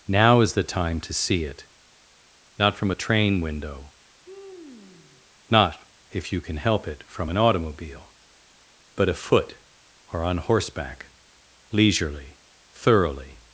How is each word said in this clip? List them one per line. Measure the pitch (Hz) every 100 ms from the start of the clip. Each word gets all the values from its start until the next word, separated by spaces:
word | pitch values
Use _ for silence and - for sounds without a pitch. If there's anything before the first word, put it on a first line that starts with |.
| -
Now | 98 113 123
is | 110
the | -
time | 85 - 85 82
to | -
see | - - 92
it | 76 69 - _ _ _ _ _ _ _ _ -
not | 104 -
from | 101
a |
train | 90 - 110 104 98
window; | 80 76 76 69 71 _ _ _ - 381 392 370 302 233 196 170 156 _ _ _ _
not, | 113 92 - - _ _
if | 104 -
you | 90
can | 78 78
help | 113 107
it, | - 73 -
from | - 78
an | 92
automobile, | 117 95 80 76 80 67 - _ _ _ _ _ _ _ _
but | - 95
afoot | 85 - 110 - - _ _ _ _ _
or | 87
on | 87 87
horseback, | 80 110 - - 69 - - _ _ _ _ _ _
leisurely, | 104 107 90 78 73 69 - _ _ _
thoroughly. | - - 107 82 67 67 - _